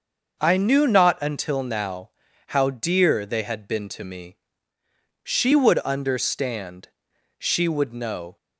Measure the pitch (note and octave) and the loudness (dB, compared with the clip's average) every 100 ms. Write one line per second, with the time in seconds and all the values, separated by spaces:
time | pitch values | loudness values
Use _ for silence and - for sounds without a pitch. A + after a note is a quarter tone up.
0 | _ _ _ _ D#3 F#3 G3+ C#4 D4 G3+ | _ _ _ _ 0 2 2 2 4 6
1 | F3+ - D3 C#3+ - C3+ C3 A2 G2+ F#2 | 4 2 -4 -4 -2 -2 -2 -2 -4 -6
2 | F#2+ _ _ _ _ C#3 C3+ B2+ E3 F#3 | -12 _ _ _ _ 0 2 0 -2 2
3 | F3 A#2 G#2 A2+ G#2+ A2 G#2 A2 G2+ - | 4 2 -2 -4 -4 -8 -4 -6 -4 -10
4 | F#2+ F#2 F2 _ _ _ _ _ _ _ | -10 -10 -14 _ _ _ _ _ _ _
5 | _ _ - - B3 D4 B3+ D#3+ C3+ C#3 | _ _ -6 -2 2 6 6 4 0 -2
6 | C3+ B2+ - - B2+ A2+ F#2 F2+ - _ | 0 -2 -2 -2 -4 -4 -8 -12 -20 _
7 | _ _ _ _ - - E3+ D3+ C3+ A#2+ | _ _ _ _ -4 -2 0 0 -2 -4
8 | A#2 G2 F2 - _ | -6 -6 -8 -16 _